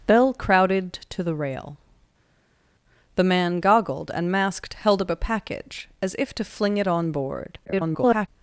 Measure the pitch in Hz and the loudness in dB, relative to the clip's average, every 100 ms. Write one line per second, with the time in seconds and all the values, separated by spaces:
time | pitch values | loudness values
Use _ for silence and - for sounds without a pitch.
0 | - 226 262 247 - 185 185 190 185 - | 6 6 6 0 2 4 4 2 -2 -14
1 | - - 170 156 139 131 - 147 _ _ | -12 -6 -4 -4 -4 -6 -12 -18 _ _
2 | _ _ _ _ _ _ _ _ _ _ | _ _ _ _ _ _ _ _ _ _
3 | _ - 185 180 175 175 190 226 175 139 | _ 0 2 2 2 0 4 4 2 -8
4 | 160 - 175 196 196 - - - 214 196 | -6 -4 -2 0 -2 -4 -14 -2 2 2
5 | 180 165 - 220 - - - - - _ | 0 -2 -2 -4 -4 -12 -12 -16 -18 _
6 | 190 - - - 208 - 202 202 196 170 | -6 -4 -6 -6 -10 -2 0 0 0 0
7 | 165 147 135 - - - - 190 165 156 | 0 -4 -6 -8 -10 -16 -6 -2 -2 2
8 | 247 220 196 _ | 4 2 -2 _